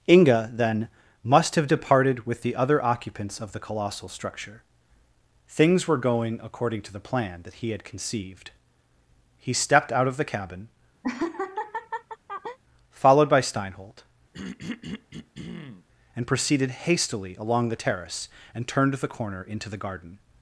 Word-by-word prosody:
Inga, 130 -11 +8
then, 115 -1 0 0.4
must 150 +8 +5
have 165 -4 +3
departed 135 -5 +3
with 120 0 -5
the 120 0 -3
other 135 +3 +3
occupants 110 -4 -3
of 110 -4 -11
the - - -10
colossal 105 -1 -6
structure. - - -10 0.8
Things 165 - +4
were 155 -2 +3
going 115 -2 -1
according 115 -1 -5
to 105 -2 -15
the 105 - -11
plan 100 -6 -5
that - - -18
he 115 - -6
had 100 -5 -8
conceived. 95 -1 -8 0.9
He 125 - -5
stepped 145 +4 +5
out 130 +1 +3
of 135 -1 -3
the 155 - -1
cabin, 95 0 -9 2.2
followed 145 +2 +7
by 145 -4 +7
Steinholt, 100 -6 -7 2.1
and 120 +1 -6
proceeded 135 0 +2
hastily 120 - -1
along 120 +2 0
the 115 - -3
terrace - - -4 0.2
and 115 +3 -8
turned 135 0 +2
the 135 - -3
corner 100 -6 -8
into 105 +1 -9
the 105 0 -10
garden. 95 -1 -11
120 Hz, 135 wpm, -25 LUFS, 105-135 Hz, 2.2 s, Inga